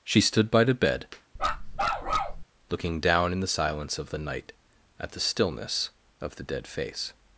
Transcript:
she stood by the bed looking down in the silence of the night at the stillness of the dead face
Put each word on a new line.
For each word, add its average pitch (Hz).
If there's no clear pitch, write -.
she -
stood 110
by 113
the 127
bed 71
looking 85
down 87
in 92
the 95
silence 76
of 76
the 78
night 73
at -
the -
stillness -
of -
the -
dead 67
face -